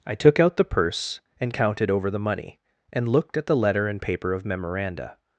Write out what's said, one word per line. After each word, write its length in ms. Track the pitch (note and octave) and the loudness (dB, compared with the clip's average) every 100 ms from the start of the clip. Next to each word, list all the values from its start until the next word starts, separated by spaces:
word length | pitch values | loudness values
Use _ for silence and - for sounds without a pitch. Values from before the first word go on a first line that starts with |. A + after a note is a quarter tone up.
I 100 | - | -6
took 240 | G#2+ D3+ D3 | 6 6 8
out 180 | E3+ - | 2 2
the 60 | |
purse, 580 | - - E2+ - - - _ _ | 0 2 0 -2 -10 -12 _ _
and 140 | B2 | -6
counted 380 | - A2 G#2+ G#2+ | 0 -2 0 0
over 200 | G2 G2 | 0 -2
the 100 | G#2 | -4
money, 400 | G#2 G2 F2 - _ _ _ | -4 -4 -8 -20 _ _ _
and 160 | B2+ A#2+ | -4 2
looked 300 | C3+ - D3+ | 2 2 -6
at 80 | D3 | 0
the 100 | C#3+ | 2
letter 320 | G#2+ G2+ G#2 | 2 2 -2
and 140 | G2+ | -4
paper 320 | - F2+ F#2 | -4 -4 -2
of 120 | F#2+ G2 | -4 -4
memoranda. 720 | F#2 E2+ F#2 G2 E2 A#1+ - _ | -6 -4 -4 -4 -6 -12 -16 _